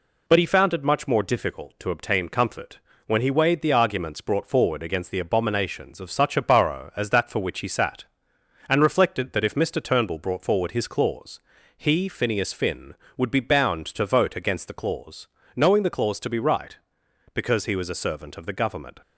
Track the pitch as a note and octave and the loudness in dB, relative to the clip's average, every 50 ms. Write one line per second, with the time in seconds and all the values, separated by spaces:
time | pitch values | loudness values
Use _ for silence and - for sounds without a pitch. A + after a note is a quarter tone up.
0 | _ _ _ _ _ _ E3 E3+ F3 - - F#3+ G3 F#3 F3 D#3 C#3 C#3+ D3 - | _ _ _ _ _ _ 4 4 4 4 4 4 4 4 2 0 2 0 0 0
1 | - - B2 G#2+ G2 - B2 - - F#2+ - - D2 C#2+ _ _ - F#2 E2+ D#2 | 0 0 2 2 2 0 -4 -2 -2 -6 -6 -6 -14 -14 _ _ -6 -6 -6 -6
2 | - - G2+ F#2+ F2 E2 - B2 A#2+ A2 - - - _ - - _ _ _ _ | -2 0 0 0 0 -2 0 0 0 0 0 -10 -16 _ -20 -20 _ _ _ _
3 | _ - A2 A2 B2 C3+ C3+ D3+ D#3 E3+ F3 D#3 - D3+ C#3 A#2+ A#2 A2+ G2+ F#2 | _ -2 0 0 0 2 2 2 2 2 0 0 0 2 4 4 4 2 0 -4
4 | F2 D#2+ D2+ - - - G#2 G2 - _ - C3 A2+ F2+ D#2 D2 E2 E2+ F2+ F#2 | -4 -4 -8 -8 -4 -2 -2 -2 -2 _ 2 2 4 2 0 -4 -4 -2 -2 -4
5 | F2 - - F#2 F2 E2+ - A2+ A2+ A2 G#2 G2+ G2 F2+ - - C#2 - - - | -4 -4 -4 -6 -2 0 0 0 0 0 0 -2 -2 -4 -6 -12 -14 -18 -14 -14
6 | F#2+ F2 - - C#3+ C#3 - D3 - - C3 A#2 F#2+ D#2+ C#2+ C2+ C2+ - _ G2+ | -12 -8 0 0 0 0 0 -4 2 4 6 6 6 4 -2 -6 -12 -10 _ -6
7 | G#2+ G2+ - A#2+ - - - A2 F#2 F2+ - - - F#2 - - G#2+ D2+ - - | -4 2 2 0 0 0 -4 -4 -4 -2 -6 -6 -8 -6 -2 -2 -2 -2 -4 -12
8 | - _ _ _ _ _ _ _ _ _ _ _ - - C3+ C#3+ D3+ D3 - - | -20 _ _ _ _ _ _ _ _ _ _ _ -4 0 2 4 4 4 6 4
9 | F#3+ F3 _ - B2+ B2+ - G#2+ G#2+ G#2 - C#3 D#3+ - - D#3+ - - C3+ B2 | 4 4 _ -6 -6 -2 -2 0 0 0 2 0 -2 0 -2 -6 -2 0 2 2
10 | A2+ F2 E2 D#2 - G2 F#2 F2+ - - G#2+ F#2+ F2+ E2+ - A#2+ A2+ - - - | 2 0 -4 -6 -4 -4 -4 -4 0 0 0 2 0 0 -2 -4 -6 -4 -2 0
11 | C3+ G2 C2+ - - - - - _ _ _ _ _ _ _ _ - D3 D3+ F3 | 0 0 0 -6 -14 -20 -20 -20 _ _ _ _ _ _ _ _ 0 0 2 2
12 | F#3+ F#3+ - - B2+ A#2 A2 G2 F#2+ - - - C3+ G#2 D2 B1+ C2+ C#2+ D2 _ | 0 -4 -2 -2 -2 0 0 0 -2 -4 -2 -2 -2 -2 -2 -4 -12 -20 -20 _
13 | _ - _ - B2+ A#2 C3+ C3+ B2 - D3 C#3+ C3+ G#2+ E2+ D#2+ D#2 - - - | _ -18 _ -4 -2 0 0 -2 2 2 2 4 4 2 0 -2 -6 -10 -4 -4
14 | G#2+ G2+ - B2+ G#2 E2 - F#2 F2 G#2 F#2+ F2+ - - - - - G#2 E2 C2 | -2 2 4 2 2 2 -2 -4 -2 -2 -2 -2 -6 -12 -12 -6 -4 -4 -4 -4
15 | C2 - - - - _ _ _ _ _ _ A#2+ C#3 F3+ G3+ G#3 G3+ F3 - - | -8 -16 -18 -18 -20 _ _ _ _ _ _ 2 4 4 4 4 2 0 0 0
16 | A#2 G#2 G2+ - - A#2 A#2 A2+ A2+ D3+ - - - - - _ _ _ _ _ | 0 0 -2 -4 -6 -4 -4 -2 0 0 -2 -2 -4 -10 -18 _ _ _ _ _
17 | _ _ _ _ _ - _ - - - A#2+ G#2+ - A#2 G2+ F#2 F2+ E2+ F2+ - | _ _ _ _ _ -8 _ -6 0 0 0 0 0 -2 -2 -2 -2 -4 -6 -4
18 | - F#2+ D#2 D#2 D2+ D2+ - - E2 F#2 F#2+ - A#2 A2 - E2+ C#2 B1 - - | -4 -4 -4 -6 -10 -14 -14 -10 -10 -8 -4 -2 -2 -2 -2 -8 -12 -12 -18 -20
19 | _ _ _ | _ _ _